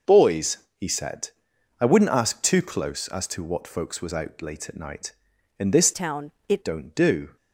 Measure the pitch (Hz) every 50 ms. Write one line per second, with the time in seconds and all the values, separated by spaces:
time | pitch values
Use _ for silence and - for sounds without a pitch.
0 | _ - 190 208 151 107 82 80 76 - - - _ _ _ _ 101 82 - -
1 | 76 - - - - - _ _ _ _ _ _ _ _ _ _ 123 123 165 220
2 | 208 - - 127 113 - - - - - - 185 - - - 98 73 73 71 -
3 | - - - 92 - - - - 82 82 87 85 - - - 90 82 - - -
4 | - 85 85 80 80 - - - 80 78 78 - - - - - 80 73 73 -
5 | - - _ _ _ _ _ _ _ _ _ _ 101 98 95 156 180 - - -
6 | 180 160 147 147 147 151 _ _ _ - 254 - _ - 82 80 67 78 _ -
7 | 170 170 101 76 - - _ _ _ _